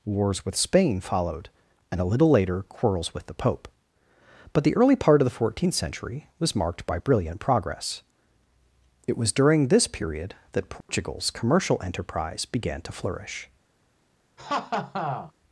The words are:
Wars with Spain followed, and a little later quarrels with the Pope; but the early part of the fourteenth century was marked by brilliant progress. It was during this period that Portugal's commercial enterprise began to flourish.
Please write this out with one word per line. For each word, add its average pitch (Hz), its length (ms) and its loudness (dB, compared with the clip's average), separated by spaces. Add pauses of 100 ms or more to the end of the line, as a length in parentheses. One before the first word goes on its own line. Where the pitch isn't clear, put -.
Wars 101 380 0
with 95 120 -6
Spain 165 440 2
followed, 85 500 -4 (420)
and 90 100 -2
a 92 40 2
little 131 260 4
later 95 320 2
quarrels 95 500 -2
with - 140 -10
the - 80 -14
Pope; - 320 -2 (840)
but 147 120 0
the - 120 2
early 262 200 6
part 147 260 6
of 135 40 4
the 123 120 -2
fourteenth 139 380 0
century - 520 -8 (120)
was 165 160 -2
marked 87 320 -2
by 87 100 -2
brilliant 87 460 0
progress. - 640 -2 (1040)
It - 100 -2
was 113 140 0
during 143 360 4
this 220 200 4
period - 480 -8 (160)
that 98 160 -2
Portugal's - 640 -6
commercial 139 520 0
enterprise 82 640 -6
began 78 380 -4
to - 100 -12
flourish. - 580 -8 (2000)